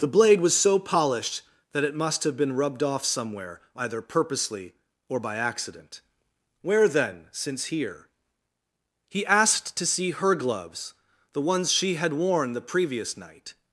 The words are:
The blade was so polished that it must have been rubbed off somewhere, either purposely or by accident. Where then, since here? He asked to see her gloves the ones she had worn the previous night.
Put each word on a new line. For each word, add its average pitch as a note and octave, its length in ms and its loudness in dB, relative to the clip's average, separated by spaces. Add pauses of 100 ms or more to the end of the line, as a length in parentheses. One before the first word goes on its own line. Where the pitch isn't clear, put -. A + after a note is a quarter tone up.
The D3+ 60 2
blade G3+ 340 8
was E3+ 140 4
so G3 240 4
polished D3 640 0 (300)
that C#3+ 100 0
it C#3+ 100 -2
must D#3 300 -4
have D3 120 0
been C3+ 180 0
rubbed C#3 280 -2
off C#3 240 -2
somewhere, G2+ 560 -6 (140)
either A#2 260 -6
purposely A#2+ 720 -4 (340)
or C3 120 -4
by A2 160 -6
accident. G#2+ 680 -6 (600)
Where G#3+ 260 4
then, A2+ 460 0
since C3+ 320 -6
here? A#2 420 -6 (1000)
He G3 160 -4
asked - 500 2
to F3+ 100 -4
see F3+ 260 -2
her F#3+ 240 2
gloves A2 580 -6 (400)
the C#3+ 80 -2
ones F3+ 280 0
she F#3 260 0
had D#3+ 180 -2
worn D#3 400 0
the A#2+ 80 -6
previous C3+ 560 -2
night. E2 380 -20 (180)